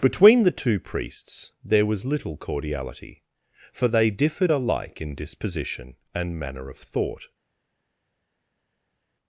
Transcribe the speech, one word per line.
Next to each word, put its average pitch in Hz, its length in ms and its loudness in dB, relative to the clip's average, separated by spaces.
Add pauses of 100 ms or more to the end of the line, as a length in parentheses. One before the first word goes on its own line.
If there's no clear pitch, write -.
Between 214 400 8
the 190 160 2
two 107 220 0
priests - 720 -8 (120)
there 104 220 4
was 107 260 -2
little 104 240 -4
cordiality, 71 840 -6 (500)
for - 160 0
they 113 220 4
differed 151 420 0
alike 117 520 -2
in 76 160 -6
disposition 76 800 -8 (180)
and 87 240 -4
manner 67 300 -8
of 65 80 -14
thought. - 520 -6 (2000)